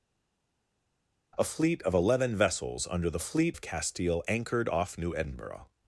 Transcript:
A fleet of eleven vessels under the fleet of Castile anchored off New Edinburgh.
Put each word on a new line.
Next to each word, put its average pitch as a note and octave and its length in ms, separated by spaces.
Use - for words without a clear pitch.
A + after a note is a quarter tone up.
A - 60
fleet E3 400
of F2+ 120
eleven A#2+ 420
vessels C2+ 520
under E2+ 220
the D#2+ 80
fleet D#3+ 400
of - 100
Castile E2+ 680
anchored A#2 420
off E2+ 300
New E2 200
Edinburgh. A#1 520